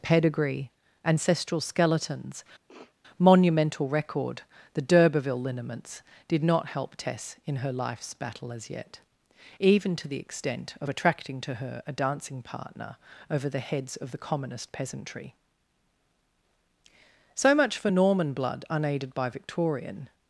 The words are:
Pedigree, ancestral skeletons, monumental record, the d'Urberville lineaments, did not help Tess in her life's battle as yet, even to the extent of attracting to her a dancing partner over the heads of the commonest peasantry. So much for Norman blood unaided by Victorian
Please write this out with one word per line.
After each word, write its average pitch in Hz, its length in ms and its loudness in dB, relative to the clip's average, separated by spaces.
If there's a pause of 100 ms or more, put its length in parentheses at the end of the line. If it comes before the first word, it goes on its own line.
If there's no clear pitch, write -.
Pedigree, 151 680 2 (340)
ancestral 165 560 2
skeletons, 156 800 -2 (760)
monumental 170 680 6
record, 131 560 -4 (300)
the 156 80 -4
d'Urberville 143 600 6
lineaments, 123 600 -8 (260)
did 160 160 2
not 165 260 2
help - 280 -6
Tess - 480 -8
in 143 120 -4
her 127 160 -4
life's 123 420 -6
battle 123 360 -10
as 117 200 -12
yet, - 300 -12 (580)
even 196 380 4
to - 120 -10
the 139 100 -6
extent - 640 -8
of 143 100 -4
attracting 135 540 0
to 131 140 -8
her 123 300 -8
a 143 60 -10
dancing 139 500 -4
partner - 560 -12 (320)
over 147 180 -2
the 135 120 -4
heads 131 380 -6
of 135 120 -10
the 156 80 -10
commonest 127 540 -6
peasantry. - 600 -10 (2000)
So 269 200 4
much 277 240 2
for 208 120 0
Norman 185 460 4
blood 127 360 -4
unaided 143 460 -2
by 127 140 -2
Victorian 147 840 -6 (180)